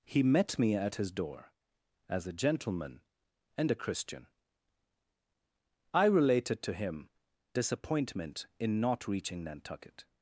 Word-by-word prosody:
He 140 -3 +3
met 160 +9 +4
me 110 -4 +4
at 100 0 -1
his 100 -4 -3
door 90 - -7 0.6
as 95 -1 -3
a 90 - -6
gentleman 90 - -1 0.6
and - - +2
a - - +3
Christian. - - -5 1.7
I 180 +4 +7
related 135 - +5
to - - -2
him 90 -8 -6 0.4
disappointment 120 - -2
in 110 -1 0
not 120 +1 0
reaching 95 -3 -3
Nantucket. 75 -3 -12
105 Hz, 125 wpm, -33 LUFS, 90-130 Hz, 1.7 s, I